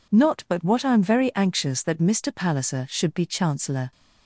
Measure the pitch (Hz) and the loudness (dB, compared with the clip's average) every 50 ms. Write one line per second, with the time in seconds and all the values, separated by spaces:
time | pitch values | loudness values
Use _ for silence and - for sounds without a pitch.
0 | _ _ 208 214 285 311 - - - _ 180 175 165 175 226 254 - 269 247 220 | _ _ 4 4 4 4 2 -2 -4 _ -6 -2 0 0 0 0 2 2 2 2
1 | 185 190 220 247 262 254 - 196 196 190 - - - 143 131 - - - 160 156 | 4 4 2 2 2 0 0 0 0 0 0 -2 -4 -2 -4 -2 -4 -4 -2 0
2 | 165 185 226 - - 285 - - 180 175 151 135 127 - 143 131 127 - - - | 2 0 0 0 -4 -6 -6 -2 -2 -2 -2 -2 -2 -4 -4 -6 -6 -6 -4 -4
3 | - 160 - - 170 - - - 190 160 143 143 - - 139 131 127 131 _ _ | -4 -2 -2 -2 -4 -4 -2 -2 0 0 0 -2 -4 -6 -4 -4 -6 -8 _ _
4 | _ _ _ _ _ | _ _ _ _ _